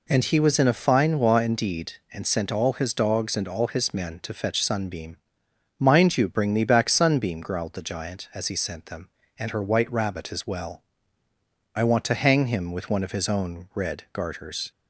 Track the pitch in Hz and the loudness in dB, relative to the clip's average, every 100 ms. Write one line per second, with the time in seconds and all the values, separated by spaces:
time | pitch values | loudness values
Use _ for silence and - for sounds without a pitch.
0 | _ 135 - 156 151 143 131 117 - 131 | _ 0 4 4 4 4 2 2 4 4
1 | 156 156 113 113 117 113 107 82 82 - | 4 4 4 4 2 -2 -2 -4 -8 -14
2 | _ - - 113 98 107 127 - 131 - | _ -10 -4 -2 -2 0 0 0 -4 0
3 | 110 110 110 107 92 95 120 131 - 95 | 2 2 0 -4 -4 -2 -2 0 -4 -4
4 | 87 82 - - 101 - - 101 95 87 | -6 -8 -12 -6 -4 -2 -2 -2 -4 -8
5 | 80 82 _ _ _ _ _ _ 135 151 | -12 -16 _ _ _ _ _ _ 6 8
6 | 185 - 98 - 104 107 110 120 - - | 6 4 0 2 0 0 4 4 4 2
7 | 165 147 104 82 82 90 82 - 80 87 | 2 2 0 -6 -6 -6 -6 -8 -10 -8
8 | 82 92 - 101 - - - 82 - 82 | -10 -12 -14 -10 -6 -6 -6 -8 -14 -16
9 | 85 _ _ _ 113 110 98 113 117 117 | -16 _ _ _ -6 -4 0 0 0 -2
10 | 107 92 - 90 - 90 85 85 _ _ | -2 -6 -10 -10 -8 -8 -8 -12 _ _
11 | _ _ _ _ _ _ _ 107 117 113 | _ _ _ _ _ _ _ -2 2 2
12 | - 113 143 135 131 110 87 87 - 104 | 0 2 4 4 2 -2 -4 -6 -2 -2
13 | 95 101 92 101 90 85 92 104 90 76 | -2 -4 -2 -2 -2 -8 -10 -6 -6 -6
14 | _ - 85 76 78 - - _ | _ -6 -6 -8 -12 -10 -12 _